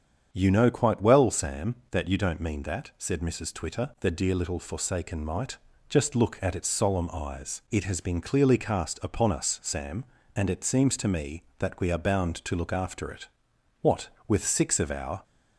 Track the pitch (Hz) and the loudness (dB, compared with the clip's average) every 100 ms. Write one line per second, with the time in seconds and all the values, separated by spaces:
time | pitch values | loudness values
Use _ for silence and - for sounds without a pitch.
0 | _ _ _ - 95 101 120 - 117 98 | _ _ _ 2 4 6 4 4 0 4
1 | 101 139 113 - 76 69 95 120 _ 95 | 6 8 6 2 -4 -4 -6 -6 _ -4
2 | 82 95 95 80 85 73 71 92 - _ | 0 2 2 0 -4 -4 -6 -6 -8 _
3 | - 85 82 - - - 80 - 120 - | -6 -2 -4 -4 -10 -8 -6 -4 -6 -2
4 | 95 85 95 92 85 87 - 80 - 90 | -2 0 0 2 -2 -4 -6 -6 -4 -4
5 | - 82 76 85 127 - - _ _ 147 | -4 -6 -4 -4 -6 -10 -18 _ _ 2
6 | - 117 113 - 92 87 - - 101 92 | 2 2 2 2 -4 -2 -4 0 2 2
7 | 85 80 73 69 67 - _ 107 90 87 | -2 -4 -8 -8 -12 -14 _ -2 -2 -4
8 | 92 87 - 139 139 120 - 101 80 - | -2 -4 0 4 6 4 2 -2 -2 -6
9 | - - 113 73 - - - 80 71 92 | -8 0 0 2 -4 -6 -6 -6 -6 -8
10 | - _ _ - 98 87 - 131 135 - | -10 _ _ -2 0 0 0 2 2 2
11 | 110 87 71 78 _ _ 95 - 90 85 | 0 -2 -4 -10 _ _ -6 -2 0 0
12 | 90 98 87 82 - 87 82 92 92 - | 2 0 0 -4 -4 -4 -2 -2 -4 -8
13 | 69 - - _ _ _ _ _ 156 - | -10 -12 -18 _ _ _ _ _ 0 0
14 | - _ - 101 - - 160 - 80 69 | -4 _ 0 0 2 0 0 0 -2 -4
15 | 65 90 _ _ _ | -6 -8 _ _ _